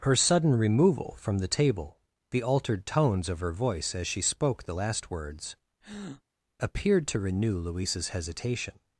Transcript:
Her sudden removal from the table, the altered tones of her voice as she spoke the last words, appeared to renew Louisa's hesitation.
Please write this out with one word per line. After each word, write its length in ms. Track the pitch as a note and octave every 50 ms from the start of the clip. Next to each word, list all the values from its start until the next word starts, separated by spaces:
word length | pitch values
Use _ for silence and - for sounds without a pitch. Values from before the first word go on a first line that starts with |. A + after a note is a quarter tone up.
Her 140 | - C3+ C3
sudden 400 | - - - F3 F3 D#3+ D#3+ C3
removal 600 | A#2 A2 G#2+ G#2+ B2 E3 G3 D3 - - - - -
from 180 | - - G2+
the 100 | G2 F#2+
table, 520 | F#2 - - D3 C#3 A2+ F#2 D2+ D2+ - _ _ _ _ _ _ _
the 140 | - B2+ A2+
altered 420 | B2 C3+ C3+ - - A2+ F#2 -
tones 420 | - - D#3 D#3 B2+ G2+ F#2 E2+ -
of 120 | F2+ E2
her 100 | F2+ F2
voice 460 | E2 F2+ B2 B2+ G2 D#2 - - -
as 100 | F#2 F2
she 140 | - - G2+
spoke 420 | F2+ - - _ D3+ C#3+ A#2 -
the 140 | - - E2+
last 360 | F2 G2+ A2 A2 - - -
words, 460 | F2+ E2 D2+ D2 D2+ D2+ - - - _ _ _ _ _ _ G3 G#3 G#3 G3+ F3+ C#3 - _ _ _ _ _ _ _ _
appeared 460 | - - _ - - G3+ G3+ F3+ D3 -
to 120 | - A2
renew 380 | G2 F#2+ F#2 F#2+ A2 A2 G2+ F2
Louisa's 500 | E2+ E2+ E2+ F2+ F#2 - - F2+ E2 -
hesitation. 720 | - F#2 D#2+ E2+ E2+ - - A#2+ B2 - - - - _ _ _ _